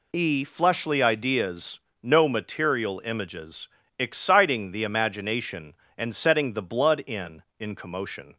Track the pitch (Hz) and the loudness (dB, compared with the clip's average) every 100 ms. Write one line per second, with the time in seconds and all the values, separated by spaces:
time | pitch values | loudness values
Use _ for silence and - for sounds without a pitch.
0 | _ 175 165 143 139 - 175 175 160 143 | _ 0 2 2 -2 2 2 4 0 4
1 | 120 110 127 131 98 87 - - _ _ | 4 4 0 0 0 -4 -12 -14 _ _
2 | 120 156 156 113 - - 156 127 107 95 | 4 4 6 0 -4 -4 0 0 -2 -4
3 | 113 113 92 82 80 - - _ _ - | -6 -6 -6 -10 -12 -14 -16 _ _ -8
4 | 123 - - 190 185 120 95 98 107 110 | -6 -2 4 6 6 0 -4 -4 -2 0
5 | 110 101 98 120 - 90 76 - _ - | 0 -2 -4 -4 -4 -10 -14 -20 _ -8
6 | 117 110 165 156 139 107 90 117 147 147 | -6 0 4 4 2 -4 -6 0 2 2
7 | 135 107 87 78 _ _ 107 101 90 90 | -2 -8 -8 -14 _ _ -10 -8 -8 -8
8 | 98 - 71 | -8 -10 -14